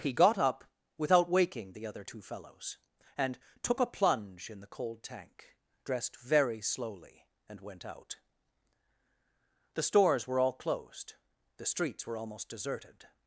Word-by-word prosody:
He 140 -5 -1
got 205 - +7
up 135 -6 +1 0.3
without 175 +3 +5
waking 155 - +2
the 110 +3 -10
other 105 -2 -8
two 105 +2 -12
fellows - - -9 0.4
and 130 -2 -1 0.2
took 240 +2 +1
a - - +6
plunge 105 - 0
in 100 -3 -13
the 100 - -16
cold 115 +2 -8
tank, 115 -8 -14 0.3
dressed 125 -3 -3
very 125 -4 +2
slowly, 105 -5 -5 0.2
and 105 -3 -13
went 95 -2 -13
out. - - -10 1.6
The - - -2
stores 185 - +5
were 130 0 0
all 130 0 +4
closed, - - -6 0.4
the - - -11
streets - - -1
were 115 - -5
almost 110 -2 -8
deserted. - - -8
120 Hz, 150 wpm, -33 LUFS, 105-140 Hz, 1.6 s, got